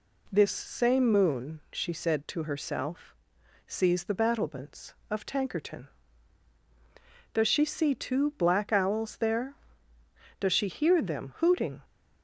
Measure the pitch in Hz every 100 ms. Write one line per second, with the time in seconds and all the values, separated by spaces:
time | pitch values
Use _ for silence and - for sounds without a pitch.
0 | _ _ - 196 202 - - - 240 262
1 | 247 208 185 131 135 160 _ - - 165
2 | 165 151 - 170 151 143 - 139 139 175
3 | - _ _ _ _ _ _ - 185 175
4 | - 190 226 233 165 127 143 - - -
5 | _ 214 - 277 262 160 - 139 139 _
6 | _ _ _ _ _ _ _ _ _ -
7 | - - _ - 220 - 294 - 302 269
8 | - 262 294 - 175 185 202 208 190 214
9 | 220 - 220 220 269 285 - _ _ -
10 | _ _ - _ 190 - 202 - 311 359
11 | 180 139 135 - 339 359 170 139 - _
12 | _ _